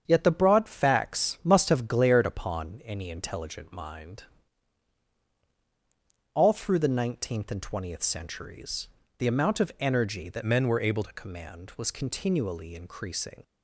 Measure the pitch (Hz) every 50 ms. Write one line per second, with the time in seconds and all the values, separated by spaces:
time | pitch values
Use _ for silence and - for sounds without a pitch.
0 | _ - 165 165 - 180 165 - 190 190 202 220 220 - - - - 139 131 113
1 | 110 - - - - - - - - 165 196 180 - - 165 131 117 110 - 120
2 | 127 127 123 123 117 - - - - 95 85 82 80 - 95 - - 113 104 98
3 | 95 87 82 87 - - - 85 80 76 - - 82 78 - 87 80 78 80 80
4 | 78 82 92 - - _ _ _ _ _ _ _ _ _ _ _ _ _ _ _
5 | _ _ _ _ _ _ _ _ _ _ _ _ _ _ _ _ _ _ _ _
6 | _ _ _ _ _ _ _ 151 170 208 214 - - - 190 170 156 139 127 123
7 | 120 120 120 _ - - 120 110 104 - 113 98 - - - 101 92 90 82 -
8 | - - - 80 80 82 - - - 107 90 - - - - - - - _ _
9 | _ _ _ _ 123 120 117 135 147 190 220 - 202 - - - 139 139 131 123
10 | 117 101 107 95 92 90 - 117 113 110 117 127 131 120 113 117 117 107 107 107
11 | 101 - - - - 98 90 87 85 85 87 85 92 92 - - 117 - - -
12 | 143 123 - - - 196 185 165 113 95 87 80 82 82 85 85 87 - - -
13 | - 92 82 - - - - - - _ _ _